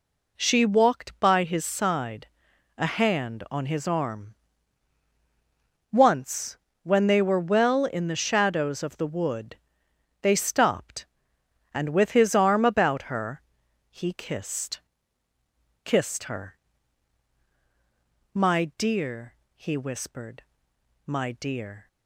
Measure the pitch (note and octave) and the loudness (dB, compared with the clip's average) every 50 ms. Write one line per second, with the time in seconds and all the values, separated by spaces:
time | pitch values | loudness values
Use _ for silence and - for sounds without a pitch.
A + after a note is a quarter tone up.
0 | _ _ _ _ _ _ _ - - - - A#3+ A#3 G#3+ G3 A3 A3+ A#3+ B3 _ | _ _ _ _ _ _ _ -4 -2 2 4 4 4 4 4 4 4 4 2 _
1 | - - - _ - F#3+ F#3+ F#3 F3+ D#3+ F3+ E3 - - - - G#3+ F#3+ E3+ D3+ | -12 -20 -6 _ 4 4 4 4 2 0 -2 -4 -4 -6 -6 -2 -2 0 0 -2
2 | B2 A2+ A2 G#2+ - _ _ _ _ _ _ _ _ _ _ - D#3+ D#3 - - | -4 -6 -10 -12 -16 _ _ _ _ _ _ _ _ _ _ -4 -4 -4 0 0
3 | A3+ A3 F#3+ D3 B2 A#2+ A2+ A2 - - - C#3+ C3+ C3+ D#3+ D3+ - F3+ E3+ E3 | 0 2 2 -2 -4 -6 -8 -10 -10 -8 -6 -6 -4 -2 -4 -4 -2 -2 -2 -2
4 | D3 A#2+ A2 G#2+ G2+ G#2 - _ _ _ _ _ _ _ _ _ _ _ _ _ | -2 -4 -6 -10 -14 -18 -20 _ _ _ _ _ _ _ _ _ _ _ _ _
5 | _ _ _ _ _ _ _ _ _ _ _ _ _ _ _ _ _ _ - A#3 | _ _ _ _ _ _ _ _ _ _ _ _ _ _ _ _ _ _ 4 6
6 | C4+ A#3+ E3+ C3 B2+ - - - - - - _ _ _ _ _ _ E3+ G3 G3 | 6 6 6 2 -4 -8 -10 -8 -10 -10 -14 _ _ _ _ _ _ 0 2 4
7 | G3+ G3+ G3+ G3+ G3 F#3 F#3+ F#3 E3+ E3 G#3 G#3+ A#3 A#3+ B3+ C4+ C#4 - - F3 | 4 4 4 4 4 2 0 0 0 2 2 4 4 4 2 0 -2 -2 -4 -4
8 | F3 E3+ E3 - - - A#3 G#3 G3+ G3 F3 E3 D3 D3 C#3+ - - D3 - - | -4 -4 -4 -4 -4 0 2 2 2 2 2 0 -2 -2 -4 -6 -8 -10 -6 -6
9 | E3 D3+ D#3 F3 E3+ D3+ A#2+ A2+ A2 A2+ - _ _ _ _ _ _ _ _ _ | -6 -4 -2 -2 -2 -2 -2 -4 -8 -12 -18 _ _ _ _ _ _ _ _ _
10 | _ _ _ _ - G3 G3+ G3 - - - - A#3+ E3+ G2+ F2+ - _ - - | _ _ _ _ 0 2 2 2 0 -2 2 2 2 2 2 -4 -12 _ -20 -20
11 | - _ _ _ _ _ _ _ _ _ _ _ _ _ - C#3 D3+ D3 D3 F#3 | -20 _ _ _ _ _ _ _ _ _ _ _ _ _ -6 -6 -4 0 2 2
12 | G#3 G3+ - A#3+ A3+ G3+ - G#3 F#3+ G3 G3+ G#3+ A3+ A#3+ G#3+ A3 F#3 D3+ C3+ - | 2 4 4 4 4 6 4 4 4 4 4 4 2 2 2 2 2 2 0 -2
13 | - - C3+ A2+ A2 A2 C3+ - _ _ _ _ _ _ _ _ _ _ _ - | -6 -6 -6 -6 -6 -6 -10 -12 _ _ _ _ _ _ _ _ _ _ _ -8
14 | - F3 F3 - - - D#3+ G2+ - - - - - - - - _ _ _ _ | -6 -6 -6 -8 -10 -8 -8 -8 -8 -10 -10 -10 -8 -10 -12 -16 _ _ _ _
15 | _ _ _ _ _ _ _ _ _ _ _ _ _ _ _ _ _ - - F#3+ | _ _ _ _ _ _ _ _ _ _ _ _ _ _ _ _ _ 2 2 2
16 | - - - - - - A#2 G2 G2 G2+ _ _ _ _ _ _ _ _ _ _ | 2 0 -8 -10 -8 -8 -10 -10 -10 -14 _ _ _ _ _ _ _ _ _ _
17 | _ _ _ _ _ _ _ _ _ _ _ _ _ _ _ _ _ _ _ _ | _ _ _ _ _ _ _ _ _ _ _ _ _ _ _ _ _ _ _ _
18 | _ _ _ _ _ _ _ G3 G3 F#3 F3 E3+ E3+ D3+ _ - A3 A3+ A3+ G3+ | _ _ _ _ _ _ _ 0 2 2 2 2 0 -2 _ -4 -2 -2 -2 -2
19 | D#3 B2+ A#2+ A#2 A#2 A#2 _ _ _ _ _ _ - E3+ D3+ C#3 B2+ C#3 B2+ - | -4 -6 -8 -10 -14 -18 _ _ _ _ _ _ -6 -6 -6 -4 -4 -6 -8 -8
20 | - - _ B2+ A#2 A2+ A2+ - _ _ _ _ _ _ _ _ _ _ _ _ | -10 -12 _ -14 -14 -14 -16 -20 _ _ _ _ _ _ _ _ _ _ _ _
21 | _ - C#3+ C#3 B2+ B2 A#2+ _ - C#3 C3+ B2 G#2+ G2+ G2+ G#2 _ _ _ _ | _ -6 -6 -4 -4 -4 -6 _ -8 -6 -6 -6 -8 -12 -14 -18 _ _ _ _
22 | _ | _